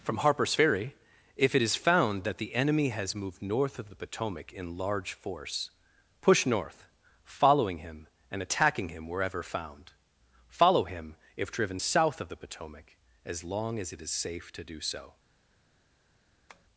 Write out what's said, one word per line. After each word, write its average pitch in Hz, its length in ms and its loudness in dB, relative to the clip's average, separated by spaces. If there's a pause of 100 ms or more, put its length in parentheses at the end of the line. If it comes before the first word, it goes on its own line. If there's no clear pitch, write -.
From 113 140 -2
Harper's 143 380 2
Ferry, 131 420 2 (400)
if 139 220 2
it 135 80 6
is 110 120 2
found 117 500 4
that 101 120 -2
the 107 180 -6
enemy 147 360 2
has 101 240 -4
moved 98 260 -6
north 120 380 -2
of 101 100 -10
the 110 80 -18
Potomac 90 560 -6
in 87 240 -8
large 95 380 -4
force, - 560 -8 (500)
push - 240 6
north, 101 420 -2 (380)
following 131 540 4
him 78 280 -12 (240)
and 98 120 -4
attacking 110 480 0
him 80 180 -10
wherever 90 340 -2
found; 78 500 -10 (560)
follow 170 360 6
him, 82 320 -10 (180)
if - 160 -4
driven 95 300 -4
south 160 420 2
of 87 80 -6
the 85 80 -10
Potomac, - 600 -14 (280)
as 82 200 -8
long 110 340 -4
as 95 140 -6
it 78 100 -14
is 80 80 -8
safe - 440 -6
to 85 100 -12
do 80 160 -12
so. - 340 -8 (1600)